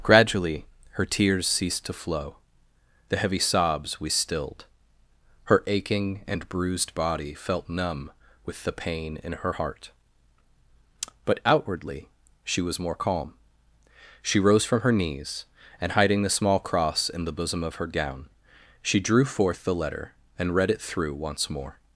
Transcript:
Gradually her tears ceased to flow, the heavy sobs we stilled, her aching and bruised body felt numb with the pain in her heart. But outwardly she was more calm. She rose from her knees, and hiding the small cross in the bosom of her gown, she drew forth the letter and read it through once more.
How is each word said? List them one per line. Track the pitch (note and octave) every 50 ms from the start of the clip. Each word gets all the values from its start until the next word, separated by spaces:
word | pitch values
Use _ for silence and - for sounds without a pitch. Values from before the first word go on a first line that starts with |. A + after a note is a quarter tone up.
| -
Gradually | - G#2+ A2 A2+ A2 - G2+ F2 E2 D#2 D2 - - _ _ - - -
her | - F#2+
tears | - - - G#2 G2 F#2+ F#2 F2
ceased | - - - F#2+ F2+ - - -
to | - F#2
flow, | - - F2 E2 D2+ D2 C#2+ - _ _ _ _ _ _ _ _ _ _ _ _ _ _ _
the | -
heavy | F#2+ G#2+ G2 F#2+
sobs | F2+ - - - F#2+ F2 E2 D2+ D2 D2+ D#2 - -
we | D#2 D#2
stilled, | - - - - E2+ D#2 C#2+ - - - - _ _ _ _ _ _ _ _ _ _ _ _ _ _ _ _
her | - G#2+ F#2+ -
aching | F#2+ G#2 G2+ - - G#2 G#2 G2+ G2 G2 G2+ -
and | - F2+ F2 - -
bruised | - F2+ F2+ F2+ F#2 F2 - - _
body | D#2+ D#2+ E2 E2 D#2 D2+ D2 D2
felt | - - - F#2 E2+ - -
numb | E2 F2 F2+ F2 D#2+ C#2 C#2+ D2 _ _ _ _ _ _ _
with | - - - -
the | F2
pain | - - - F2 E2 D#2+ D#2+ D#2 D#2 E2 -
in | F2 E2
her | - - F#2
heart. | - - E2 C#2+ - _ - - _ _ _ _ _ _ _ _ _ _ _ _ _ _ _ _ _ _ _ _ _ _ - - _ _ _
But | - G#2+ - _
outwardly | - D3+ D3+ - - F#2 E2 - - C#2+ C#2+ - _ _ _ _ _ _ _ _
she | - - -
was | F2+ F2 E2+ -
more | F2+ E2+ D#2+
calm. | - - A2 F#2 E2 C#2 D#2+ - _ _ _ _ _ _ _ _ _ _ _ _ - - - - _
She | - - - G#2
rose | F#2+ G2+ G#2 G#2+ -
from | - B2 A2+
her | G2+ B2+ A#2
knees, | G#2 F2+ D#2+ C#2+ C2+ D2 - - - - _ _ _ - - - -
and | F2 F2 -
hiding | G#2+ G2+ G2 G2+ G2+
the | G2+ F#2+
small | - - G#2+ G2+ G2 F#2+
cross | - - - F2+ D#2+ D2+ D2+ - - -
in | - E2+ F2
the | E2 D2+
bosom | D#2 E2+ E2 - F2 E2
of | D#2+ -
her | - E2+
gown, | E2 - E2+ D2+ C#2 C2+ C2 - - _ _ _ _ - - - - _ _ -
she | - - G2+
drew | F#2 - G#2+ B2 C#3
forth | C3+ - - G2+ F2+ F2 - -
the | - F2+
letter | E2+ D#2 D2 D2 - - - _ _ _ _ _
and | - F2+ F2+ E2+
read | F#2 F#2+ F#2+
it | G#2+ -
through | - - - F#2+ D#2+ D2+ C#2
once | C#2+ D#2 D2+ D2 - - -
more. | D#2 C#2+ C2+ - - _ _ _ _